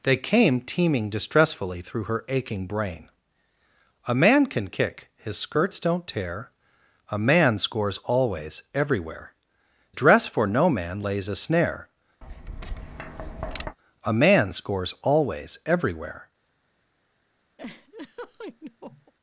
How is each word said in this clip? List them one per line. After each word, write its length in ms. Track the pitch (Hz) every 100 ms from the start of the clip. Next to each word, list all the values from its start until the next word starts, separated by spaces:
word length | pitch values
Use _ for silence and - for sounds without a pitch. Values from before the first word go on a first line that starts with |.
They 140 | - 127
came 440 | - 226 196 123
teeming 480 | - - 175 139 107
distressfully 720 | 104 - 151 156 - 95 87
through 220 | - 117
her 200 | 104 113 -
aching 380 | 135 123 101 92
brain: 420 | 104 104 82 - _ _ _ _ _ _ _ _ _ -
"A 80 |
man 320 | 123 175 285 277
can 200 | 123 95
kick, 400 | - 113 - -
his 220 | _ 110 101
skirts 420 | - 151 190 -
don't 280 | 170 175 170
tear; 440 | 110 90 90 131 _ _ _ _ _ -
A 100 | 104
man 400 | 110 165 143 104
scores 400 | - 110 101 95
always, 640 | - 123 127 82 76 - _
everywhere. 600 | 135 147 113 80 78 - _ _ _ _ _ _
"Dress 360 | - 139 220 -
for 200 | - 104
no 220 | 117 160
man 320 | 110 85 101
lays 300 | 101 101 98
a 80 | 98
snare; 540 | - 165 135 - - _ _ _ - - - - - - - - - - - - - - - - _ _
A 80 | -
man 400 | 110 156 196 101
scores 420 | - - 95 90 -
always, 560 | 127 151 131 76 - - -
everywhere. 600 | 175 123 80 80 - - _ _ _ _ _ _ _ _ _ _ _ _ - 220 - _ 440 277 - 466 _ 403 - 311 _ - - _ _